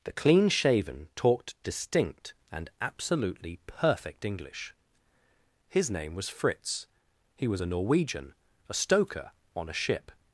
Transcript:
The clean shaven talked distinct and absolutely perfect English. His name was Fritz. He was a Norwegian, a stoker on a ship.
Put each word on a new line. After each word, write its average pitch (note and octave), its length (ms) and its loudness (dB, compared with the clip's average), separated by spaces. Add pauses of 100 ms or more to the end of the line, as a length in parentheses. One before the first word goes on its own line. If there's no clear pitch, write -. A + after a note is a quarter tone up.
The - 80 -8
clean F#3+ 380 6
shaven E2 640 2
talked - 480 0
distinct - 720 -4 (180)
and D#2+ 180 -8 (120)
absolutely A2 840 -4
perfect - 580 -2
English. F#2 480 -8 (960)
His F3+ 200 0
name E2 260 -4
was G2 120 -6
Fritz. - 600 -2 (480)
He C3 120 -4
was G2 140 0
a F2+ 60 -2
Norwegian, F2+ 680 0 (340)
a - 60 -8
stoker - 580 0 (240)
on E2+ 120 -6
a D#2+ 60 -10
ship. - 380 -4 (220)